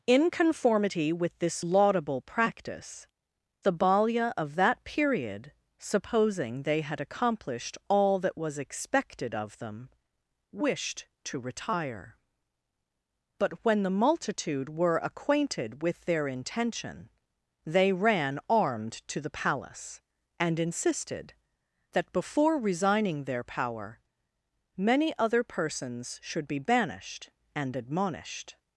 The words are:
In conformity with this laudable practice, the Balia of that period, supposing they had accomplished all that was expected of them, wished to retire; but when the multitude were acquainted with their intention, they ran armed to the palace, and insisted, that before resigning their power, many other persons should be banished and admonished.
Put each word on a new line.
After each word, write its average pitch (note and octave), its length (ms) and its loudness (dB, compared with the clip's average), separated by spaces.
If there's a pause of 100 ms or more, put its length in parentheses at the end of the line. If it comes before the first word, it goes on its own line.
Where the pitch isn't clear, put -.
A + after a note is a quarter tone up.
In C#4+ 240 6
conformity G#3 800 2
with E3+ 240 -2
this - 260 -2
laudable F3 600 4
practice, - 840 -4 (580)
the F#3 100 4
Balia A3 640 2
of D3+ 180 -4
that G3 300 4
period, D3 640 -2 (260)
supposing F#3 840 0
they D#3 160 2
had D3 220 -4
accomplished D3+ 760 -4 (120)
all G3 300 4
that F3+ 180 -2
was D#3 200 -4
expected - 800 -4
of G#2+ 220 -6
them, A2+ 320 -12 (640)
wished G#3 540 -4 (180)
to C#3+ 140 -6
retire; B2+ 760 -6 (1200)
but - 260 -2
when G#3+ 180 4
the F#3 60 0
multitude F#3+ 800 0
were E3 300 2
acquainted D#3+ 840 -2
with E3+ 240 -2
their D#3 220 0
intention, B2+ 840 -6 (560)
they F#3 260 4
ran F3 560 2
armed B2+ 600 0
to - 120 -6
the C#3+ 120 -6
palace, - 680 -4 (400)
and E3 200 2
insisted, E3+ 720 -2 (600)
that - 200 0
before D4+ 460 2
resigning G3 640 2
their B2+ 200 -2
power, A2+ 560 -6 (800)
many C4+ 400 4
other A3+ 240 2
persons C3 800 -6
should D#3 260 -6
be C#3+ 120 -4
banished C#3+ 720 -2 (240)
and C3+ 200 -4
admonished. C#3 840 -6 (200)